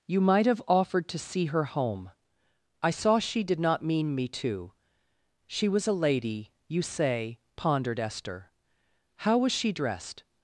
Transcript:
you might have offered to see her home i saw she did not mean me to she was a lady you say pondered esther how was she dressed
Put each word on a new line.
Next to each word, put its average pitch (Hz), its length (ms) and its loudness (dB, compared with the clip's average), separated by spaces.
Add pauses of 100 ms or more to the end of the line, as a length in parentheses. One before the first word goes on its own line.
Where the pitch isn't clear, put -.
you 185 120 2
might 190 280 6
have 240 200 2
offered 185 420 2
to 165 100 -6
see - 260 -2
her 151 300 -2
home 101 340 -2 (720)
i 165 80 2
saw 214 320 4
she 220 240 -2
did 175 160 0
not 165 240 2
mean 156 320 0
me 127 140 -2
to 95 420 -4 (760)
she - 220 -2
was 196 180 2
a 196 140 0
lady 117 520 0 (160)
you 170 140 0
say 117 560 -2 (200)
pondered 127 420 0
esther 98 500 -8 (680)
how 220 180 2
was 247 160 2
she 214 220 -2
dressed 113 500 -6 (200)